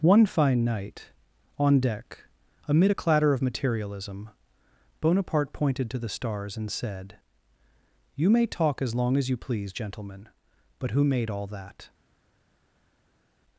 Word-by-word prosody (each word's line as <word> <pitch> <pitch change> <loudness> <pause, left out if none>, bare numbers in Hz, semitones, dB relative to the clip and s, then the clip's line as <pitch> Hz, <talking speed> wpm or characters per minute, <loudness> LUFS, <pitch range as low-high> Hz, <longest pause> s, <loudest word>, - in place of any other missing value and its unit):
One 200 +8 +8
fine 140 - +2
night, 110 -4 -5 0.5
on 140 -1 +5
deck, 120 -2 -4 0.4
amid 165 +7 +5
a 205 - +3
clatter 150 -5 +3
of 130 - -3
materialism, 105 -5 -3 0.7
Bonaparte 160 -4 +1
pointed 130 -5 -1
to 130 - -4
the 115 -2 -6
stars, 105 -2 -5
and 110 -1 -5
said, 100 -2 -6 1.0
"You 160 +6 +1
may 235 +2 +5
talk 155 -10 -1
as 120 -3 -2
long 125 +2 +1
as 135 -2 0
you 130 - 0
please, 105 -6 -5
gentlemen, 100 -1 -9 0.5
but - - -3
who 140 +7 +2
made 125 -6 +1
all 100 0 -5
that?" 100 -2 -13
125 Hz, 135 wpm, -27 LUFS, 105-145 Hz, 1.0 s, One